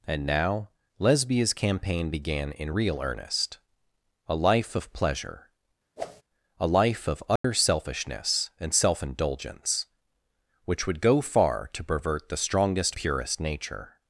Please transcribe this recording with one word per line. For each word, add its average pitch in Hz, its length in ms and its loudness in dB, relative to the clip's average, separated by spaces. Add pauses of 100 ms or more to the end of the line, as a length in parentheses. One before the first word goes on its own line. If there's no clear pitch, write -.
And 76 180 -2
now 90 440 0 (300)
Lesbia's 123 540 2
campaign 92 560 0
began 73 440 -2
in 76 220 -6
real 90 280 0
earnest - 580 -4 (720)
a 82 40 2
life 98 400 2
of - 180 -4
pleasure, - 560 -4 (1120)
a 87 60 0
life 101 420 2
of 76 220 -2
utter 117 240 0
selfishness - 1040 -2
and 80 140 -4
self - 300 2
indulgence, - 840 -4 (760)
which - 220 -2
would 82 140 -2
go 131 200 6
far 69 520 2
to - 100 -10
pervert 78 460 -2
the 85 80 -4
strongest 95 600 2
purest 67 480 -4
nature. 76 580 -6 (140)